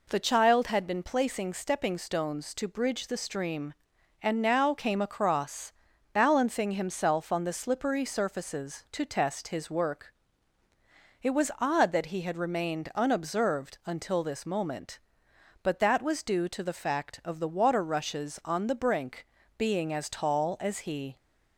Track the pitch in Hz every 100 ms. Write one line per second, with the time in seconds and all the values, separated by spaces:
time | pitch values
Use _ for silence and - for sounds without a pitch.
0 | _ 202 - 233 226 240 240 214 180 180
1 | - 254 262 - 185 185 - - 202 175
2 | - 165 156 147 - - 202 - 247 240
3 | - 240 - 196 175 160 147 - _ _
4 | _ _ 214 226 220 254 277 285 233 196
5 | 202 - 202 151 147 - - _ _ _
6 | _ 208 254 294 240 - 202 196 185 -
7 | 170 156 - 175 175 - - 254 277 277
8 | 262 - 196 - - 151 139 - _ -
9 | 294 208 143 - - 165 156 160 165 147
10 | - _ _ _ _ _ _ _ _ -
11 | - _ 262 269 302 - 262 330 208 165
12 | 160 190 175 170 175 170 170 160 156 -
13 | 254 220 151 208 226 147 135 - - 170
14 | - 180 156 143 165 196 175 120 - -
15 | _ _ _ _ - _ 190 180 208 247
16 | 269 302 - 185 170 - 180 165 165 143
17 | - - 170 160 160 175 240 240 165 151
18 | - 151 147 - - 170 214 247 247 180
19 | 127 - - _ _ _ 220 196 160 151
20 | 143 - 156 147 156 190 196 202 - 147
21 | 135 131 _ _ _